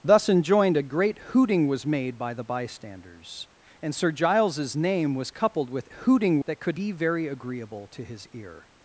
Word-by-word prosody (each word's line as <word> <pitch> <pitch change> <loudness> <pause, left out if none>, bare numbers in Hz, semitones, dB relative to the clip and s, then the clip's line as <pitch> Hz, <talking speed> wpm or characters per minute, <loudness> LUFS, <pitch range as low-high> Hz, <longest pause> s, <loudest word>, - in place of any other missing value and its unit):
Thus 210 +2 +6
enjoined, 190 -1 +4
a 145 - +1
great 180 +10 -1
hooting 215 - +3
was 135 -1 -3
made 130 -5 -3
by 120 -1 -6
the 125 +1 -9
bystanders, 100 -8 -10 0.4
and 155 -2 -4
Sir 175 +1 0
Giles's 160 - +1
name 160 -2 0
was 130 -2 -5
coupled 160 - -2
with 130 -1 -8
hooting 210 - +3
that 160 -2 -7
could 175 -1 -4
be 195 +6 -5
very 165 -2 -2
agreeable 120 -6 -10
to 140 -3 -14
his 115 -4 -15
ear. 95 -9 -17
150 Hz, 175 wpm, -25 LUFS, 125-180 Hz, 0.4 s, Thus